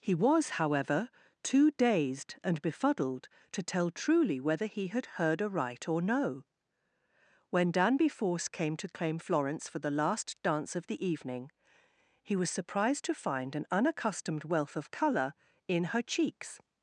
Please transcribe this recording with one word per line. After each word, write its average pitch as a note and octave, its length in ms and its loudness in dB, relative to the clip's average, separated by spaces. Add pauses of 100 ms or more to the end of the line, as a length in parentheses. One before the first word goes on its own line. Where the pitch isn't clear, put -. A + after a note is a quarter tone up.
He F#3+ 140 2
was, C#4+ 460 2
however, D3 480 2 (340)
too C#4+ 280 6
dazed D#3+ 720 0
and F3 180 2
befuddled D3 680 -2 (220)
to - 100 -6
tell F3 300 0
truly C#4 480 2
whether D#3 260 0
he G3+ 220 -4
had A3+ 300 -6
heard D#3+ 240 2
aright D#3 460 -2
or E3+ 140 0
no. F#3 420 0 (1080)
When F3 200 4
Danby B3 380 4
Force F3 380 -2
came D#3 300 -2
to - 100 -8
claim D#3+ 320 -4
Florence D#3 500 -2
for D3 140 -6
the C#3+ 160 -2
last E3 440 -2
dance D3+ 360 0
of E3+ 100 -6
the G3 180 -6
evening, C#3 460 -4 (720)
he G3+ 140 -2
was F3+ 140 0
surprised G#3 540 -2
to D#4+ 100 -2
find C3+ 400 -4
an D3 160 -4
unaccustomed F#3+ 760 -2
wealth D3+ 320 0
of D3 140 -8
color E3+ 420 0 (340)
in F3 180 0
her A#3 180 -2
cheeks. - 580 -4 (220)